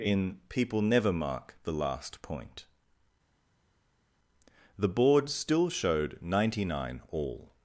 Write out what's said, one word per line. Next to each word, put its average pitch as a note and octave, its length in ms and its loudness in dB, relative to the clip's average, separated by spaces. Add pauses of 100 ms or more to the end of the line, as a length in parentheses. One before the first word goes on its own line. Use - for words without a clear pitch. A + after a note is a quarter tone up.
In G2 380 0 (100)
people A#2 320 0
never G#2+ 320 4
mark C#2+ 500 -4
the E2 100 -4
last C#2+ 500 -6
point. - 420 -12 (2000)
The G2 120 0
board C#3 420 4
still E3 400 0
showed D#2 500 0
ninety G#2 420 0
nine C2+ 460 -4
all. C#2+ 440 -6 (120)